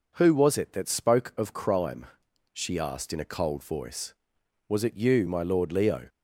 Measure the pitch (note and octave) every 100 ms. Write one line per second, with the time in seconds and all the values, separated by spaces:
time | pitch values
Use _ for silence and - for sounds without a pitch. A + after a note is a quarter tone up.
0 | _ - F3 D3 C#3+ A2+ - - F2+ -
1 | - B2 - - G#2+ - - F#2+ E2 B1
2 | - _ _ _ _ - - F2 D#2 C2+
3 | - D#2+ D2 - E2 C#2+ - D#2 A#1+ -
4 | - _ _ _ _ _ _ G#2 A2+ -
5 | A#2+ B2+ F2+ F2+ E2+ F#2 E2+ F2+ G#2+ C#2
6 | B1 _